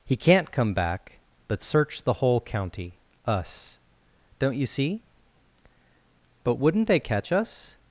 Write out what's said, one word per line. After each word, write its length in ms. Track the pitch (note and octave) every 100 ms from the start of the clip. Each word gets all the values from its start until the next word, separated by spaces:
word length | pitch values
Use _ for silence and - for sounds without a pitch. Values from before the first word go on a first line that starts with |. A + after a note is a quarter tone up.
He 100 | -
can't 360 | C3 - F#3 D3+
come 220 | - A2
back 460 | F#2+ E2+ F2+ - - _ _ -
but 140 | G#2+
search 420 | - D#3 D3 -
the 100 | -
whole 260 | A2 B2+ A#2+
county 540 | - G#2+ F#2+ - F2+ - _ _ -
us. 500 | G2+ F2 - - - _ _ _ _ _ _
Don't 160 | C3+
you 100 | B2+
see?" 360 | B2+ - C#3+ G#3+ _ _ _ _ _ _ _ _ _ _ _ _ _ _
"But 120 | B2 A#2+
wouldn't 280 | C#3+ G3 A3
they 120 | E3+
catch 320 | - G#2 -
us?" 440 | F3+ A3+ - - - _